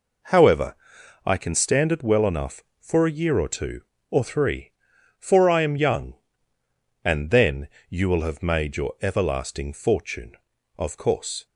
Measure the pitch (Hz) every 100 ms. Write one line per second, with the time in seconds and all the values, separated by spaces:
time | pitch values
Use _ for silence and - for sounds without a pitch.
0 | _ _ - 185 139 78 65 - _ -
1 | - _ - 95 - 82 - 131 156 165
2 | 113 107 107 80 67 - _ _ - 165
3 | 165 151 165 113 71 - 65 60 _ _
4 | _ 143 120 - 131 67 - _ _ _
5 | _ _ - 190 180 165 151 143 147 131
6 | 127 - _ _ _ _ _ _ _ _
7 | - 76 73 120 95 69 71 _ _ 90
8 | 95 87 80 76 85 80 76 73 71 -
9 | 98 104 87 67 - - 69 - - 98
10 | - - 60 - _ _ _ - 78 -
11 | 120 - - - -